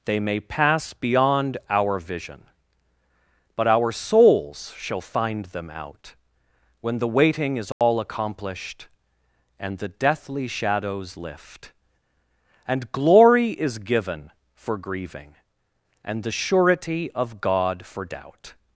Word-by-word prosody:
They 105 Hz, -1 st, -1 dB
may 105 Hz, 0 st, -2 dB
pass 150 Hz, +8 st, +1 dB
beyond 130 Hz, +1 st, +1 dB
our 100 Hz, -1 st, +1 dB
vision, 85 Hz, 0 st, -11 dB, 1.1 s
but 115 Hz, 0 st, 0 dB
our 115 Hz, +1 st, +4 dB
souls 110 Hz, -, +4 dB
shall -, -, -6 dB
find 110 Hz, -2 st, -4 dB
them 85 Hz, -2 st, -11 dB
out, 75 Hz, -5 st, -14 dB, 0.7 s
When 115 Hz, +1 st, -3 dB
the 120 Hz, 0 st, -2 dB
waiting 140 Hz, +2 st, +2 dB
is 110 Hz, -3 st, -7 dB
all 120 Hz, -1 st, +1 dB
accomplished, 105 Hz, -3 st, -8 dB, 0.7 s
and 95 Hz, 0 st, -7 dB
the 105 Hz, +2 st, -7 dB
deathly 140 Hz, -, -2 dB
shadows 100 Hz, -4 st, -4 dB
lift, 85 Hz, -4 st, -15 dB, 1.0 s
And 130 Hz, -2 st, -4 dB
glory 225 Hz, -, +7 dB
is 140 Hz, -7 st, -4 dB
given 100 Hz, -9 st, -3 dB, 0.2 s
for 110 Hz, -, -6 dB
grieving, 90 Hz, -6 st, -10 dB, 0.7 s
and 110 Hz, +1 st, -6 dB
the 115 Hz, -, -5 dB
surety 175 Hz, -, +1 dB
of 115 Hz, -4 st, -6 dB
God 95 Hz, -1 st, -1 dB
for 95 Hz, +1 st, -10 dB
doubt. -, -, -16 dB
110 Hz, 120 wpm, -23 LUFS, 95-135 Hz, 1.1 s, glory